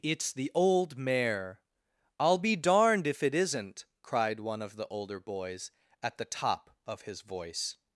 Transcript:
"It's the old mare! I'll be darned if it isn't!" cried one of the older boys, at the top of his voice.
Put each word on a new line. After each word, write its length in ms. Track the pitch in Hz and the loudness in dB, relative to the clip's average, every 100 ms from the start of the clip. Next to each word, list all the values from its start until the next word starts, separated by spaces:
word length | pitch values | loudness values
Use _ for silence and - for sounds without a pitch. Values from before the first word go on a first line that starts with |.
"It's 300 | 156 156 - | -2 -2 -4
the 160 | 131 135 | -4 -2
old 420 | 170 190 185 180 131 | 2 4 4 2 -4
mare! 640 | 131 127 120 104 92 95 _ _ _ _ _ - | 0 2 2 -2 -6 -12 _ _ _ _ _ 0
I'll 200 | 156 185 | 4 4
be 160 | 214 | 2
darned 500 | 202 165 196 226 214 | 2 4 6 6 4
if 160 | 147 139 | 0 0
it 140 | 143 | 0
isn't!" 500 | 151 185 135 98 - - _ | 2 0 -2 -6 -14 -20 _
cried 380 | - 123 110 110 | -2 0 0 -2
one 240 | 107 110 | -6 -6
of 120 | 104 | -8
the 120 | 107 - | -8 -8
older 320 | 104 101 98 | -6 -6 -8
boys, 500 | 95 98 92 92 - _ _ _ | -8 -6 -6 -8 -14 _ _ _
at 160 | 120 - | -8 -6
the 80 | |
top 500 | 117 - 123 98 _ _ - | -8 -4 -2 -2 _ _ -12
of 160 | 107 | -10
his 180 | - 92 | -10 -14
voice. 560 | - 92 85 82 - - _ | -10 -10 -8 -8 -8 -12 _